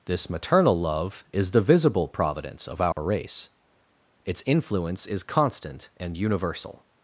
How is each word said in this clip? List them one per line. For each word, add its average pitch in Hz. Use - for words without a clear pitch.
This -
maternal 120
love 82
is 92
the 110
visible 120
providence 73
of 76
our 82
race. -
Its -
influence 95
is 98
constant -
and 87
universal. 92